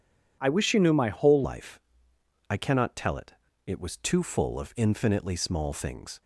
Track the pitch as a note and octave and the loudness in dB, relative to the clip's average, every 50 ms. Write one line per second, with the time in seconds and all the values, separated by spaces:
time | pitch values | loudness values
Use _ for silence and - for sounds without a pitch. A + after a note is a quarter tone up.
0 | _ _ _ _ _ _ _ _ C3+ C#3 D3 G3+ G#3+ - - A3 F3+ E3 D#3 D3 | _ _ _ _ _ _ _ _ -2 0 0 2 0 2 2 4 4 6 4 4
1 | B2 G#2+ F#2 - - D3 D3 C#3+ B2+ C#2+ B1 - - - - - _ _ _ _ | 2 0 -2 4 6 6 6 6 4 -2 -6 -10 -14 -18 -20 -20 _ _ _ _
2 | _ _ _ _ _ _ _ _ _ _ G2+ G2 - - C#3 C3 A#2+ - _ - | _ _ _ _ _ _ _ _ _ _ -4 -4 0 0 2 2 2 0 _ -4
3 | - G2+ D2+ C2 - - _ _ _ _ _ _ _ - F#2 - F2+ E2+ - - | -4 -4 -4 -4 -8 -14 _ _ _ _ _ _ _ -8 -8 -6 -6 -10 -10 -8
4 | - - - F3+ E3+ - - - D#2 B1 - C2 D2 - - - A2+ G#2+ G#2 - | -4 0 0 0 0 0 -2 -2 -2 -2 -2 -6 -8 -8 -4 0 0 0 2 2
5 | - A2 G2+ - - F#2+ F#2 E2+ - - F2+ D#2 D2+ C#2+ C#2+ - - D2+ - G1+ | 2 0 0 0 -2 -4 -4 -4 -4 -4 -4 -4 -2 -4 -6 -6 -6 -8 -8 -10
6 | - - - - _ | -14 -16 -18 -18 _